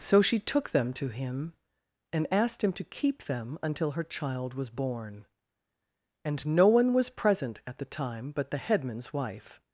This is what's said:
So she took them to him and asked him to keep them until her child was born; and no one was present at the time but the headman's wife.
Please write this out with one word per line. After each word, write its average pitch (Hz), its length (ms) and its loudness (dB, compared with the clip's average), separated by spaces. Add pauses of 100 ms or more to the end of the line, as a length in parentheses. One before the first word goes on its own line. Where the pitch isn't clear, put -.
So 202 220 6
she 226 160 2
took - 320 -2
them 127 220 2
to 135 140 -4
him 131 460 -6 (560)
and 160 220 0
asked 220 320 2
him 190 80 4
to 175 120 -8
keep - 400 -2
them 123 380 -4
until 151 300 0
her 160 100 -4
child 127 520 -4
was 131 160 -6
born; 113 560 -6 (1000)
and 147 220 -2
no 170 220 6
one 240 260 6
was 254 160 2
present 143 560 0
at - 120 -10
the - 80 -6
time 123 460 -6
but 143 180 -4
the 143 80 -4
headman's 127 540 -2
wife. 117 480 -6 (140)